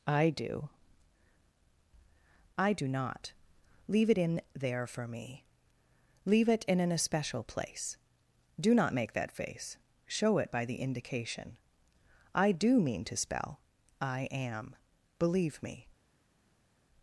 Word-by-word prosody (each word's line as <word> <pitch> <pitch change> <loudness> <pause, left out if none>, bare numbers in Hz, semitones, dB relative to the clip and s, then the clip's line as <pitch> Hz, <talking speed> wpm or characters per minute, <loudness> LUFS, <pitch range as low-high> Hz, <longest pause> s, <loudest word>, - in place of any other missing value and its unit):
I 145 +3 +5
do. 145 +1 -5 1.9
I 195 +3 +4
do 150 -8 -3
not. 130 -2 -4 0.5
Leave 220 +2 +4
it 230 - +7
in 170 -1 +1
there 125 -3 -3
for 120 +1 -8
me. 120 +4 -11 0.8
Leave 220 +4 +6
it 225 -1 +4
in 185 -1 +4
an 175 -1 +2
especial 160 -2 0
place. - - -6 0.6
Do 215 +8 +6
not 235 - +5
make - - -1
that - - -2
face. - - -8 0.3
Show 215 -2 +3
it - - -1
by 120 -1 -1
the 125 -1 -5
indication. 125 -2 -5 0.8
I 195 +3 +6
do 225 +8 +5
mean 130 - 0
to - - -8
spell. - - -3 0.4
I 135 0 -2
am. 120 -5 -6 0.4
Believe 170 -4 +1
me. - - -11
150 Hz, 125 wpm, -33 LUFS, 130-190 Hz, 1.9 s, it